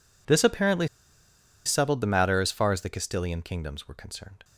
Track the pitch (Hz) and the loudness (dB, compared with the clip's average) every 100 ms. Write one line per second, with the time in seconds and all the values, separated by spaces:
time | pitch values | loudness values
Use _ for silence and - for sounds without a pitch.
0 | _ _ - 156 233 - 196 180 165 _ | _ _ 2 4 4 4 0 2 -2 _
1 | _ _ _ _ _ _ - - 139 139 | _ _ _ _ _ _ -4 0 0 0
2 | 104 98 92 95 95 - 104 95 92 95 | 2 4 4 4 0 0 0 0 -4 -8
3 | - 95 87 85 - 90 76 73 - - | -4 -4 -2 -4 -6 -6 -6 -10 -14 -16
4 | - - - 98 - | -14 -14 -16 -20 -20